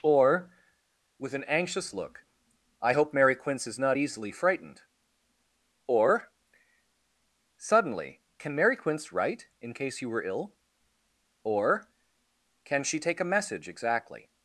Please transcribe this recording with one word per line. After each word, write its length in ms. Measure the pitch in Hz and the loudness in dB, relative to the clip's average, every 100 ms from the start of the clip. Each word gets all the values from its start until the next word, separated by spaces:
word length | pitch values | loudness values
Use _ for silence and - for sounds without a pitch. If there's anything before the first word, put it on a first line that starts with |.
Or, 500 | 151 143 131 175 180 _ _ _ _ _ _ _ | 6 6 6 4 -2 _ _ _ _ _ _ _
with 140 | 135 | -8
an 100 | 135 | -8
anxious 520 | - 151 180 190 - | -2 -2 0 -6 -6
look: 320 | 98 76 - _ _ _ _ _ _ | -8 -8 -12 _ _ _ _ _ _
'I 120 | 117 | 0
hope 220 | 139 151 | 2 2
Mary 220 | 139 135 127 | 4 4 4
Quince 300 | - 131 - | -4 -6 -8
is 140 | 117 | -2
not 180 | 135 135 | 0 0
easily 360 | 143 110 104 | -2 -6 -10
frightened.' 500 | - 180 185 78 65 _ _ _ _ _ _ _ _ _ _ - | -2 0 0 -8 -20 _ _ _ _ _ _ _ _ _ _ 0
Or, 460 | 117 117 233 - _ _ _ _ _ _ _ _ _ _ _ _ _ | 4 6 4 -2 _ _ _ _ _ _ _ _ _ _ _ _ _
suddenly: 680 | - 220 180 95 69 - _ _ | 2 2 2 -6 -8 -14 _ _
'Can 160 | 151 | -6
Mary 220 | 143 208 262 | 2 2 2
Quince 360 | 160 151 - | -2 -4 -4
write, 360 | 92 110 233 - _ | -2 -2 -4 -14 _
in 120 | 117 | -14
case 300 | - 135 - | -8 -8 -6
you 80 | 120 | -4
were 120 | 113 | -4
ill?' 320 | 90 101 208 _ _ _ _ _ _ _ _ _ | -4 -6 -8 _ _ _ _ _ _ _ _ _
Or, 440 | 110 104 113 208 - _ _ _ _ _ _ _ | -2 0 2 0 -4 _ _ _ _ _ _ _
'Can 200 | - 143 | -4 -4
she 160 | 139 156 | -2 -4
take 200 | 170 170 | -4 -2
a 40 | |
message 440 | 180 202 208 92 90 | -2 -2 -2 -10 -12
exactly?' 600 | 87 117 117 - 58 _ _ | -6 -2 -2 -4 -20 _ _